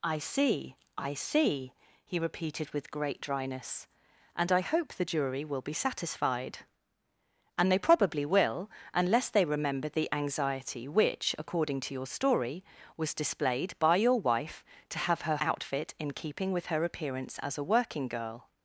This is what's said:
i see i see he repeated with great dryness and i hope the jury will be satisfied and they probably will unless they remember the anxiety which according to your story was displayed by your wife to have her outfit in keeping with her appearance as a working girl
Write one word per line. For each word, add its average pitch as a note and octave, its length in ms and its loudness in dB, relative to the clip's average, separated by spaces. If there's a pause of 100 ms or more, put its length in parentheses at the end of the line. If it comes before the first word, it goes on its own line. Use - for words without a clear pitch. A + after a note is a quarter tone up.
i D#3+ 140 -2
see D3+ 600 0 (200)
i C#3 160 -4
see D3 600 0 (300)
he - 140 -6
repeated D#3+ 540 -4
with D3 180 -4
great D3 320 -4
dryness C3+ 640 -6 (500)
and F3 160 0
i F#3 100 4
hope D#4 340 -2
the F3+ 100 -2
jury C#3+ 400 -2
will C#3+ 160 -4
be - 160 -6
satisfied C3+ 840 -2 (960)
and F#3 160 4
they F#3+ 60 6
probably F#3 480 6
will D#3 460 4 (240)
unless F3+ 340 2
they G3 160 4
remember D3 440 0
the D3+ 220 0
anxiety C#3 760 -2
which D#3+ 500 2
according D3+ 440 -2
to - 120 -8
your C3 140 -4
story E3+ 560 0 (340)
was D#3+ 160 -2
displayed C#3+ 640 -2
by D#3+ 200 6
your A#3+ 220 4
wife C3+ 460 -2 (240)
to - 80 -8
have E3+ 240 0
her D#3 180 0
outfit - 580 -4
in D3 140 -4
keeping F#3 400 -4
with F3 140 -2
her D#3+ 180 0
appearance C3+ 560 -6
as C#3 180 -4
a D3 60 -4
working E3 440 0
girl A#2 400 -6 (160)